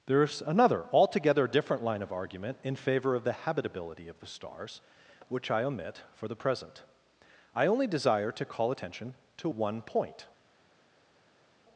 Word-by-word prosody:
There 140 +2 +6
is 145 0 -2
another 235 +11 +4
altogether 150 -9 +5
different 145 0 +1
line 110 -3 -1
of 100 - -8
argument 95 +7 -7
in 135 0 -3
favor 135 0 +1
of 125 - -1
the 120 - 0
habitability 90 - -5
of 85 - -17
the - - -19
stars, - - -12 0.5
which 125 +1 -4
I 110 +1 +2
omit 135 -6 -6
for - - -9
the - - -8
present. - - -4 0.7
I - - +4
only 245 +7 +3
desire 115 - +2
to 140 - -6
call 115 -2 -1
attention 115 0 -7 0.2
to 170 - -3
one 110 -6 -2
point. - - -4
130 Hz, 160 wpm, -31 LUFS, 110-145 Hz, 0.7 s, There